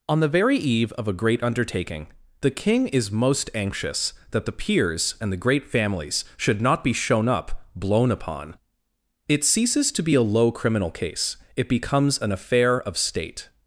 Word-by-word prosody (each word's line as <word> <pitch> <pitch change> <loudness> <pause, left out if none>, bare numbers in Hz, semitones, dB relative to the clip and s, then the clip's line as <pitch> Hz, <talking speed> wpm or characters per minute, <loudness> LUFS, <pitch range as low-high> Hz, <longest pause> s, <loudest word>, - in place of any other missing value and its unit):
"On 155 - +3
the 155 - +4
very 205 - +3
eve 115 - 0
of 120 -1 -8
a 105 - -1
great 115 +5 0
undertaking 95 -10 -3 0.3
the 140 - +2
King 240 +5 +1
is 125 - -1
most 130 +5 +1
anxious 100 -3 -3 0.2
that - - -2
the - - -4
peers 80 -1 0
and 105 -3 -3
the 95 - -4
great 130 +8 +1
families 105 -9 -1
should - - 0
not 135 +8 +2
be 130 - +2
shown 115 -1 +1
up, 125 - -3
blown 110 +5 +1
upon. 105 - -6 0.7
It 145 -1 +2
ceases 245 - +4
to 250 - -1
be 160 -5 +2
a 130 - +6
low 115 +1 +3
criminal 110 -6 -1
case; - - -3 0.2
it - - -1
becomes 140 +3 +1
an 105 -5 -3
affair 125 +6 +2
of 100 -7 -9
State." - - -3
120 Hz, 180 wpm, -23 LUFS, 105-140 Hz, 0.7 s, a